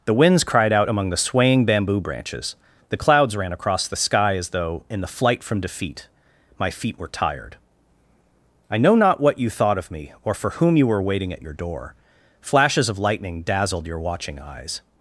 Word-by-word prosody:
The 110 - +2
winds 165 +6 +6
cried 110 -1 +3
out 105 +2 +3
among 100 -5 -1
the 85 - -4
swaying 130 -1 +4
bamboo 100 -2 +2
branches. 90 - -7 0.3
The - - -4
clouds 145 -7 +4
ran 95 -3 -5
across 90 - -2
the - - -8
sky 100 -1 +2
as 90 -1 -6
though 85 -2 -5
in 105 -4 -6
the 90 - -7
flight 120 +3 0
from 105 -4 -4
defeat. 95 -1 -9 0.5
My - - -2
feet - - -7
were - - -10
tired. - - -5 1.1
I 105 - -1
know 200 - +6
not 190 -8 +5
what 145 -2 +3
you 120 -2 -1
thought 105 -1 +1
of 90 - -8
me 75 -3 -13
or - - -1
for - - -5
whom 170 0 +3
you 140 -3 +6
were 105 -4 0
waiting 95 -1 -3
at - - -12
your 80 -2 -13
door. 85 +3 -10 0.5
Flashes 140 -2 +3
of 105 -3 -5
lightning 100 -5 -3
dazzled 95 -2 -2
your 85 0 -8
watching 85 -4 -7
eyes. 70 -1 -10
100 Hz, 200 wpm, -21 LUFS, 90-125 Hz, 1.1 s, winds